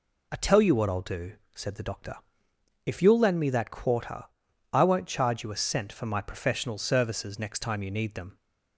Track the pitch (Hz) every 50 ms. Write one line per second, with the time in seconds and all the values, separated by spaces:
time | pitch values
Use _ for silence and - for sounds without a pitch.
0 | _ _ _ _ _ _ 107 - - - 196 214 220 190 139 113 107 98 90 90
1 | 92 - 95 87 87 92 - _ _ _ _ - - 104 98 - 98 - 98 -
2 | - - - - _ _ _ _ _ _ _ _ _ _ _ _ _ - - -
3 | 175 196 226 233 233 202 180 165 151 139 127 120 - - - - - 131 120 117
4 | - - - - - - _ _ _ _ _ _ _ _ - 131 160 185 185 185
5 | 185 - - - 131 120 120 113 - 107 101 - - - - 120 101 101 - -
6 | 123 113 104 101 - - - - - 135 117 - - 127 110 98 - - 139 127
7 | 123 110 110 - - 104 101 - 110 104 - - - 120 107 104 98 95 98 107
8 | 110 107 104 98 87 98 - _ _ _ _ _ _ _ _